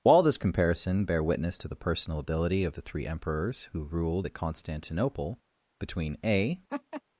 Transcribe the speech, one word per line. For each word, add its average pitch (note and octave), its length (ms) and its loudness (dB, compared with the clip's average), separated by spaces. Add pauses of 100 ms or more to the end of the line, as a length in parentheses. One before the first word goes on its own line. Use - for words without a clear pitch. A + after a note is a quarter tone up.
While E3 200 8
this D#3 160 4
comparison F#2 640 2
bear E2+ 160 0
witness D#2+ 380 0
to - 100 -4
the - 80 -8
personal D#2+ 440 -2
ability E2+ 440 0
of D#2+ 120 -2
the - 80 -12
three - 220 -8
emperors D#2+ 680 -4
who D#2+ 100 -4
ruled E2 460 -2
at - 80 -6
Constantinople D#2+ 1040 -4 (400)
between D#2+ 460 -4
A. A2 340 2 (600)